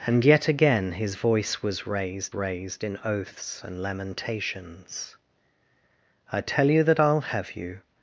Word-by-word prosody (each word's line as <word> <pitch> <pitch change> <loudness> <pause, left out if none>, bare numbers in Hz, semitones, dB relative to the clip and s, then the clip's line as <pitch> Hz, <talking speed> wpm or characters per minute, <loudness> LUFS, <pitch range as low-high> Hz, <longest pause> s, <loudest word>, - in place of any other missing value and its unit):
And 120 +1 +3
yet 150 +1 +8
again 140 - +4
his 100 +1 -4
voice 110 0 +1
was 100 -3 -3
raised 95 -1 -4
raised 95 0 -5
in 100 -2 -4
oaths 105 -3 -5
and 90 0 -9
lamentations: 95 -2 -6 1.2
"I - - 0
tell 140 0 +3
you 160 +1 +6
that 160 0 +4
I'll 150 0 +5
have - - -5
you 90 +2 -10
100 Hz, 140 wpm, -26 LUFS, 95-135 Hz, 1.2 s, yet